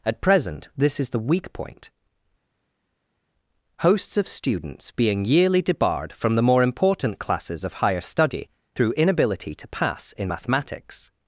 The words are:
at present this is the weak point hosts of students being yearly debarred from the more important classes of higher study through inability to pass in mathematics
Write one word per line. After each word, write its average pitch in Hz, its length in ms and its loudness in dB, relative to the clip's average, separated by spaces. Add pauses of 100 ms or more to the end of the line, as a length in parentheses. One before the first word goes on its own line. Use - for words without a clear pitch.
at 113 180 -4
present 123 540 2
this 143 240 2
is 139 120 -2
the 110 140 -2
weak 170 280 0
point - 380 -12 (1900)
hosts 196 360 2
of 202 120 0
students 80 640 -4
being 101 340 0
yearly 180 380 4
debarred 85 500 0
from 113 220 0
the 113 80 2
more 127 220 6
important 127 560 0
classes 87 440 -4
of 92 100 -6
higher 95 280 0
study - 460 -2 (260)
through 117 180 2
inability 151 600 0
to - 140 -16
pass - 500 -4
in 95 140 -2
mathematics - 840 -6 (180)